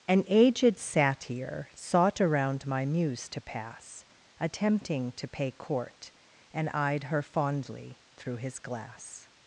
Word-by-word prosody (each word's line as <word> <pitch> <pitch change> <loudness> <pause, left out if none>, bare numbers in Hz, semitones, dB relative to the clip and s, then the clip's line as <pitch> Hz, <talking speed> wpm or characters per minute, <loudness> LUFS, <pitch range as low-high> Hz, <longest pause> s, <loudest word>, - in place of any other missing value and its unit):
An 185 +1 +6
aged 235 +2 +7
satyr 135 -3 0
sought 185 +4 +3
Around 140 -6 +2
my 135 0 -1
Muse 145 -5 -1
to - - -7
pass, - - -11 0.3
Attempting 165 -7 0
to - - -9
pay 135 -3 -4
court, - - -6 0.4
And 155 -1 -2
eyed 145 0 0
her 150 0 0
fondly 140 - -4 0.2
through 125 -1 -8
his 125 +1 -8
glass. 125 -4 -11
145 Hz, 125 wpm, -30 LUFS, 130-170 Hz, 0.4 s, aged